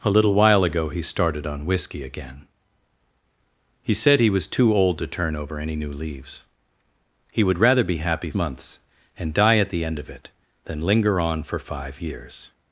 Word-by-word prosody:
A 105 Hz, -, +2 dB
little 105 Hz, 0 st, +4 dB
while 105 Hz, -1 st, +6 dB
ago 85 Hz, -2 st, -1 dB
he 85 Hz, +1 st, -5 dB
started 80 Hz, -2 st, -1 dB
on 75 Hz, 0 st, -6 dB
whiskey 90 Hz, -5 st, -1 dB
again. 65 Hz, +1 st, -12 dB, 1.4 s
He -, -, +1 dB
said 140 Hz, +7 st, +5 dB
he 115 Hz, -3 st, +4 dB
was 95 Hz, -3 st, 0 dB
too 115 Hz, -1 st, +3 dB
old 95 Hz, -4 st, +2 dB
to -, -, -4 dB
turn 80 Hz, -3 st, -3 dB
over 75 Hz, 0 st, -7 dB
any 80 Hz, +1 st, -5 dB
new 75 Hz, -1 st, -5 dB
leaves. 70 Hz, -2 st, -9 dB, 0.9 s
He 110 Hz, -, +2 dB
would 95 Hz, -3 st, +1 dB
rather 125 Hz, +3 st, +5 dB
be 90 Hz, -4 st, -2 dB
happy 80 Hz, 0 st, -3 dB
months 80 Hz, -9 st, -4 dB, 0.4 s
and 80 Hz, -1 st, -6 dB
die 110 Hz, +2 st, +6 dB
at 100 Hz, -1 st, +2 dB
the 85 Hz, -4 st, -3 dB
end 80 Hz, -2 st, -4 dB
of 75 Hz, -, -11 dB
it -, -, -15 dB, 0.3 s
than 75 Hz, -1 st, -7 dB
linger 100 Hz, +1 st, +2 dB
on 80 Hz, -2 st, -1 dB
for -, -, -5 dB
five 70 Hz, -1 st, -10 dB
years. 60 Hz, +1 st, -10 dB
85 Hz, 190 wpm, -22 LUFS, 75-100 Hz, 1.4 s, while